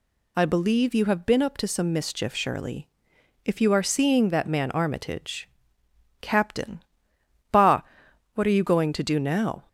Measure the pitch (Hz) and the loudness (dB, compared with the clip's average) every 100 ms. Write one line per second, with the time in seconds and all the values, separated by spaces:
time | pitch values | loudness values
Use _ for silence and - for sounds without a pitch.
0 | _ _ _ - 175 175 180 226 247 226 | _ _ _ 0 2 2 0 0 2 0
1 | 208 180 175 254 285 - 202 - 175 160 | 0 0 2 2 2 -4 -6 -2 -2 -2
2 | - - - - - 113 - 135 - _ | -4 -6 -6 -6 -6 -6 -8 -10 -14 _
3 | _ _ _ _ - - 220 202 190 - | _ _ _ _ -6 0 2 2 0 0
4 | 277 262 214 165 - 156 135 156 165 - | 2 4 2 0 -2 -2 -2 -2 -2 -4
5 | - 82 - - - _ _ _ _ _ | -6 -8 -8 -12 -14 _ _ _ _ _
6 | _ _ - 214 208 - - 180 _ _ | _ _ -2 0 0 -6 -10 -12 _ _
7 | _ _ _ _ _ 208 190 139 - _ | _ _ _ _ _ 4 6 4 -2 _
8 | _ _ _ - 208 196 190 170 156 151 | _ _ _ -4 2 2 2 2 2 -2
9 | 147 151 139 180 214 - _ | -2 -2 0 -2 -4 -6 _